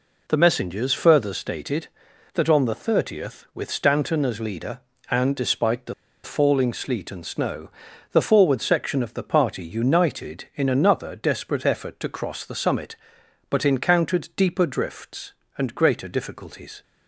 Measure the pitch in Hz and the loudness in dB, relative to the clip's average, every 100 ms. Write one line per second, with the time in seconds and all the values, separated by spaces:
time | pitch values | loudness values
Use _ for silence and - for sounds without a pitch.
0 | _ _ _ 147 170 - 92 95 131 - | _ _ _ 4 4 4 -4 -4 -2 4
1 | 170 151 104 92 - 82 - 147 - _ | 6 6 4 -6 -6 -6 -4 -6 -6 _
2 | _ _ _ - 151 151 123 107 - 208 | _ _ _ -2 4 4 4 -2 0 0
3 | 127 76 101 - - - 98 - 143 147 | 0 -6 -8 -10 -14 -8 -6 0 2 2
4 | 139 156 135 104 110 92 92 127 _ _ | 0 0 0 -2 -6 -6 -8 -10 _ _
5 | - 127 131 139 123 - 113 123 - 104 | -2 0 0 0 -4 0 0 0 -6 -12
6 | _ _ - - 143 139 123 110 - 117 | _ _ -8 0 2 4 2 -2 -4 -4
7 | 90 95 80 - 120 76 80 - - - | -4 -10 -8 -4 -4 -4 -12 -20 -20 -20
8 | _ 165 - 220 180 127 - 160 - 143 | _ 0 4 6 6 4 2 0 0 -2
9 | 117 - - 156 120 - 82 107 123 165 | -2 -6 0 2 2 -2 -8 -2 2 2
10 | 170 - 76 80 - - 135 131 185 170 | 2 -2 -12 -12 -14 -4 0 2 2 2
11 | 80 90 156 127 - 139 143 117 92 - | -2 -4 -2 -2 -4 -2 0 -2 -6 -8
12 | - - 87 - - - 180 127 76 - | -8 -6 -8 -8 -10 -4 -2 -2 -6 -16
13 | _ _ _ _ _ 139 147 135 - 175 | _ _ _ _ _ 0 2 2 2 2
14 | 165 175 - - 185 185 165 127 110 - | 2 -2 -4 0 0 2 -2 0 -4 -6
15 | - - - _ _ - 131 - 160 123 | -16 -14 -16 _ _ -6 -4 2 2 2
16 | 92 120 - - 87 - 71 - _ _ | -4 -6 -6 -12 -14 -14 -16 -18 _ _